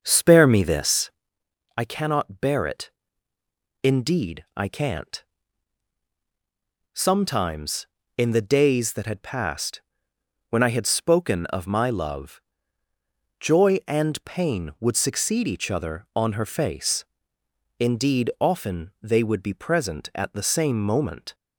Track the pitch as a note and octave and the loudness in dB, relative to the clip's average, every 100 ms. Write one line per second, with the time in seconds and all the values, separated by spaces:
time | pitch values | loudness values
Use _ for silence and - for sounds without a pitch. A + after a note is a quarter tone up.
0 | - - - E3 D3 A2 E2+ D2+ - - | 2 2 8 10 10 6 4 0 0 -2
1 | - _ _ _ _ _ _ - A#2 - | -2 _ _ _ _ _ _ -10 -8 -6
2 | D#3 D3 - F#2+ C3+ C#3+ D2+ - - _ | -2 -2 -2 -4 -2 0 -2 -6 -14 _
3 | _ _ _ _ _ _ _ _ C3+ C3+ | _ _ _ _ _ _ _ _ 0 0
4 | B2 F3 F2+ D#2 - - G2+ - D3 E2 | 0 -2 -2 -10 -12 -6 -6 -4 -4 -4
5 | - - _ _ _ _ _ _ _ _ | -8 -16 _ _ _ _ _ _ _ _
6 | _ _ _ _ _ _ _ _ _ - | _ _ _ _ _ _ _ _ _ -2
7 | - G3+ F#3+ B2+ F2 D#2 D2+ - - _ | 0 2 0 0 -2 -4 -8 -8 -10 _
8 | _ - A#2+ A2+ G2+ C#3 D3 B2+ A2+ - | _ -2 2 0 2 4 4 2 -2 -6
9 | A2 G#2 - C3 F#2 C#2+ - - _ _ | -8 -10 -8 -6 -4 -4 -10 -10 _ _
10 | _ _ _ _ _ A#2 B2 A#2 G#2+ - | _ _ _ _ _ 0 2 0 -2 -2
11 | - E3+ F3 F2+ E2+ F#2+ F2+ G#2 B2+ G#2+ | 2 2 2 -2 -2 -6 -2 0 0 -2
12 | D2+ C#2+ C#2 - _ _ _ _ _ _ | -4 -6 -12 -20 _ _ _ _ _ _
13 | _ _ _ _ - D#3+ G3 F#3+ - D3+ | _ _ _ _ 2 4 4 2 -2 -2
14 | D#3 C#3+ - - F3 G2+ D#2 - A#2 - | -2 -4 -10 -4 -2 -2 -6 -2 -2 0
15 | - - - A3 G3 F2+ - F#2 D#2+ D#2+ | -2 -2 -2 -2 -2 -6 -4 -4 -4 -8
16 | _ A2+ A2+ G#2+ G#2+ - B2+ C#2+ - - | _ -2 -2 -2 -6 -4 -4 -4 -4 -6
17 | - _ _ _ _ _ _ _ A#2+ A#2 | -8 _ _ _ _ _ _ _ 0 2
18 | C#3 C3 A#2 - D#3 F3+ G#2 F2 E2 _ | 0 0 -2 0 0 0 -4 -6 -10 _
19 | G#2+ A2+ A2 G#2 G2+ F#2+ - E3+ A2 D2+ | 0 2 2 -2 -2 -8 -2 -2 -2 -8
20 | - - G2 G2+ - - D#3 A2+ G2+ A#2+ | -10 -8 -6 -4 -2 0 0 0 0 0
21 | B2+ C2+ - - _ | -2 -8 -16 -20 _